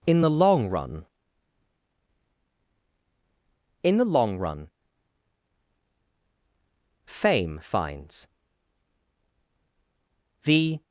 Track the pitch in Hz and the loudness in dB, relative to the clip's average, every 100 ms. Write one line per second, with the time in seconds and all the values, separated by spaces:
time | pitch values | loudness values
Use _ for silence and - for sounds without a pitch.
0 | - 170 160 151 190 180 101 90 67 78 | 2 2 2 4 4 4 0 -4 -6 -12
1 | - _ _ _ _ _ _ _ _ _ | -16 _ _ _ _ _ _ _ _ _
2 | _ _ _ _ _ _ _ _ _ _ | _ _ _ _ _ _ _ _ _ _
3 | _ _ _ _ _ _ _ _ 175 208 | _ _ _ _ _ _ _ _ 0 2
4 | 240 151 110 92 87 76 78 _ _ _ | 2 2 0 -2 -6 -6 -14 _ _ _
5 | _ _ _ _ _ _ _ _ _ _ | _ _ _ _ _ _ _ _ _ _
6 | _ _ _ _ _ _ _ _ _ _ | _ _ _ _ _ _ _ _ _ _
7 | - - 208 139 85 78 - 101 78 71 | -20 -2 0 2 -2 -8 -4 -4 -4 -8
8 | 73 - - _ _ _ _ _ _ _ | -10 -12 -12 _ _ _ _ _ _ _
9 | _ _ _ _ _ _ _ _ _ _ | _ _ _ _ _ _ _ _ _ _
10 | _ _ _ _ 151 156 160 156 _ | _ _ _ _ 0 2 2 -6 _